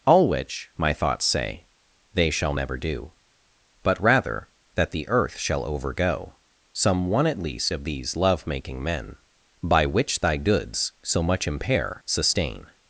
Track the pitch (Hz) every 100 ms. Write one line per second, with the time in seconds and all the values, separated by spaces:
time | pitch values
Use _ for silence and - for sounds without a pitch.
0 | - 175 139 69 65 - - - 78 73
1 | 78 58 - 76 53 53 _ _ _ _
2 | _ - 82 73 78 71 65 64 80 67
3 | 64 _ _ _ _ _ _ _ 95 92
4 | 104 127 - 53 - _ _ - 82 -
5 | - 120 73 - - 73 60 73 65 64
6 | 87 69 - - _ _ _ - 104 92
7 | 90 110 160 131 82 58 - 80 73 69
8 | 62 82 92 87 - 69 - 65 73 80
9 | 52 - _ _ _ _ 85 85 73 87
10 | - - 87 76 73 104 - - - _
11 | - 92 85 92 - 71 - 123 - -
12 | - - - - 76 50 - _